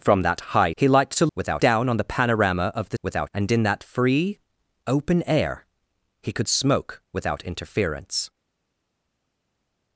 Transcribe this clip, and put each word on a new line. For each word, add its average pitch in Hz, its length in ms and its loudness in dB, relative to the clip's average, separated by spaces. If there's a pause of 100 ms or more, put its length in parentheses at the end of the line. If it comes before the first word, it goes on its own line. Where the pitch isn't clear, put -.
From 101 220 4
that 85 180 0
high 92 340 2
he 139 120 2
liked 135 300 4
to 170 160 4
without 87 300 -2
down 120 280 2
on 120 100 0
the 107 60 -2
panorama 107 720 0
of 110 160 -6
the - 120 -8
without, 85 320 -4
and 101 160 -2
in 117 140 2
that 104 200 -2
free, 139 540 0 (480)
open 156 380 0
air 95 420 -2 (560)
he 117 100 -6
could 113 160 -4
smoke - 540 -2 (100)
without 85 300 -4
interference. - 880 -6 (1700)